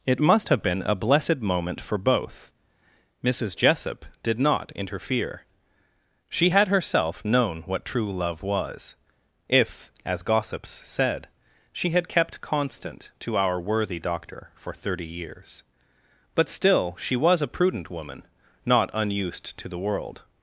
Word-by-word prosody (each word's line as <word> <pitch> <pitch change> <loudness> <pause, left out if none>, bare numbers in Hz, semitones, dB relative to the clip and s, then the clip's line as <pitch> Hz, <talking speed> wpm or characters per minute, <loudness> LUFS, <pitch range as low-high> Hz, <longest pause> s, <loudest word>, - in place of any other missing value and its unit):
It 130 -1 +2
must 195 +9 +5
have 150 -8 +3
been 95 -1 0
a 105 - +1
blessed 145 - +3
moment 90 -6 -2
for 105 - -3
both. 125 +7 -1 0.7
Missus 120 -5 +4
Jessop - - +2 0.2
did 115 0 -1
not 150 +3 +1
interfere. 100 -2 -4 0.8
She 175 - +3
had 195 +2 +5
herself 170 - +1
known 105 -8 +1
what 95 0 -4
true 105 -6 -3
love 85 -2 -4
was, 100 0 -4 0.5
if, - - +2
as 90 -1 -1
gossips 110 +3 -1
said, - - 0 0.5
she 175 - -1
had 180 +1 +1
kept 165 -1 +1
constant 145 -3 -3
to - - -3
our 90 -2 +1
worthy 105 -2 -2
doctor 85 0 -7
for - - -10
thirty 85 - -5
years. 85 0 -10 0.7
But - - +3
still 90 0 +4
she 125 - -2
was 165 +4 +4
a - - +1
prudent 130 - -1
woman, 75 -6 -10 0.4
not - - +4
unused 100 -4 -3
to - - -9
the 90 -1 -8
world. 100 +1 -4
105 Hz, 145 wpm, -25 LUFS, 90-135 Hz, 0.8 s, must